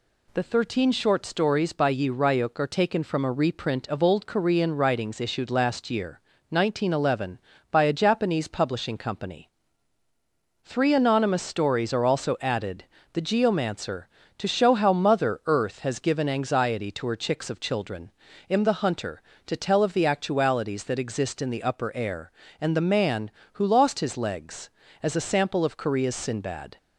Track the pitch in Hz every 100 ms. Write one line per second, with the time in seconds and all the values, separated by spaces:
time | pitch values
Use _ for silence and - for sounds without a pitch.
0 | _ _ _ - 175 233 220 254 262 -
1 | 220 196 - - 151 143 165 - 143 135
2 | 139 123 139 135 120 - 143 - 180 175
3 | 151 143 131 127 156 - 165 131 - 147
4 | 175 202 - 214 175 170 165 147 135 120
5 | 110 - 120 - 120 123 123 - - 113
6 | 87 76 _ _ _ 165 208 214 196 156
7 | 143 117 95 95 _ - _ 160 151 151
8 | 208 220 202 160 156 - 143 123 - 110
9 | 117 101 95 82 - _ _ _ _ _
10 | _ _ _ _ _ _ _ 240 277 285
11 | 240 220 214 180 - - 151 123 113 127
12 | 120 139 - 127 131 117 101 90 - _
13 | _ 170 165 226 247 185 117 104 - 92
14 | - _ _ - 196 - 247 233 208 185
15 | 196 220 127 101 - 147 104 - 139 120
16 | 165 156 147 135 135 135 123 110 101 -
17 | 123 113 - 151 - 110 - 113 98 90
18 | 87 _ - - _ 190 214 190 196 170
19 | 92 76 _ _ - - - 196 208 185
20 | 160 143 - 135 135 127 107 101 - 127
21 | 120 - 135 - 131 113 123 - 113 127
22 | 110 87 82 _ - - 156 160 175 208
23 | 180 113 107 _ - - 202 226 277 -
24 | 139 123 110 90 80 - - _ _ -
25 | 156 165 - 196 190 185 160 - 151 135
26 | 131 - - 110 95 80 69 - _